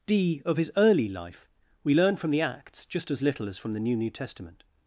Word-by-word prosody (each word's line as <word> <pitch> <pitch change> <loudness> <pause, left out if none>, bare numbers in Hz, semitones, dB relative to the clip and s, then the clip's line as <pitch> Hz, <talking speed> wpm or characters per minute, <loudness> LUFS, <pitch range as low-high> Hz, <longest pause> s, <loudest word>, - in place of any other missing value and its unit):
D). 180 -8 +2
Of 165 -2 +1
his 165 -2 -1
early 205 - +6
life 90 -2 -12 0.3
we 145 - +3
learn 185 +5 +5
from 160 - -4
the 150 +2 +2
Acts 160 - -6
just 165 -3 -6
as 140 -1 -3
little 140 -8 0
as 95 -1 -10
from 110 - -7
the 105 - -4
New 120 +2 0
New 115 0 -3
Testament. 95 -10 -11
145 Hz, 235 wpm, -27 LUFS, 110-165 Hz, 0.3 s, early